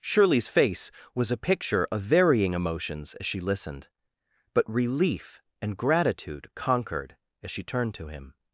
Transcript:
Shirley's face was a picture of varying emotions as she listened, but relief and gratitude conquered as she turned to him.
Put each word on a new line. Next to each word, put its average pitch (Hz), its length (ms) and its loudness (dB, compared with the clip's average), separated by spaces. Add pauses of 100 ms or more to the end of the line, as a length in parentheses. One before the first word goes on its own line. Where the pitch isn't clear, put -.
Shirley's 180 460 4
face 120 440 2 (220)
was 117 180 0
a 120 60 0
picture 117 540 0
of 107 100 -2
varying 117 520 4
emotions 82 680 -4
as - 60 -10
she - 140 -4
listened, 87 480 -4 (680)
but - 140 4
relief 123 760 -2 (180)
and 104 160 -4
gratitude 123 800 -2
conquered 95 640 -4 (260)
as - 80 -10
she - 120 -8
turned 117 340 -4
to 78 120 -12
him. 69 260 -14 (200)